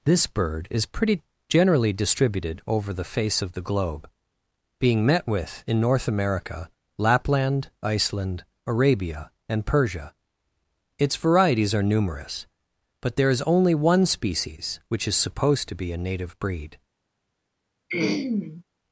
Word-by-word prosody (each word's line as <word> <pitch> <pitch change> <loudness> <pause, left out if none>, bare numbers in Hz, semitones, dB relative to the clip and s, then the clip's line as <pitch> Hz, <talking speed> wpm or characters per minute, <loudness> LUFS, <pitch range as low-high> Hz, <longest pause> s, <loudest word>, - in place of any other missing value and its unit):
This 170 +4 +5
bird 80 0 -4
is 110 -2 0
pretty 215 -6 0 0.3
generally 160 - +4
distributed 100 -5 0
over 105 -2 -2
the 90 -1 -5
face 105 +4 -1
of 95 - -7
the 90 - -8
globe, 90 -5 -4 0.7
being 115 -4 +3
met 155 +4 +3
with 100 -7 -4
in 115 -1 +1
North 125 +2 +1
America, 100 -5 -3 0.3
Lapland, 135 +5 +1
Iceland, 100 -3 -1 0.2
Arabia, 100 - 0 0.2
and 110 -1 -3
Persia. 95 - -1 0.8
Its 145 -1 +1
varieties 165 - +3
are 100 - +1
numerous; 100 -9 -2 0.5
but 125 0 -4
there 135 -1 +4
is 130 0 +2
only 175 +3 +4
one 170 +5 +4
species, 85 - 0
which - - -3
is - - +3
supposed 140 -1 +2
to - - -9
be 90 -1 -6
a 85 - -7
native 90 0 -7
breed. 85 -6 -7
110 Hz, 130 wpm, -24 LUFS, 90-135 Hz, 0.8 s, This